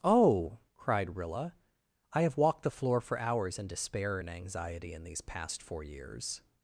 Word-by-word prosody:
"Oh," 175 - +8 0.2
cried 95 -4 +1
Rilla, 95 - -5 0.6
"I 155 - +4
have 165 - +3
walked 155 +2 +5
the 150 - +2
floor 125 -2 +2
for 120 0 -2
hours 115 -5 0
in 100 - -6
despair 100 +2 -2
and 85 -2 -6
anxiety 85 -1 -7
in 80 +1 -12
these 90 - -6
past - - -6
four 75 - -8
years. 70 -4 -7
95 Hz, 170 wpm, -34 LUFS, 85-130 Hz, 0.6 s, Oh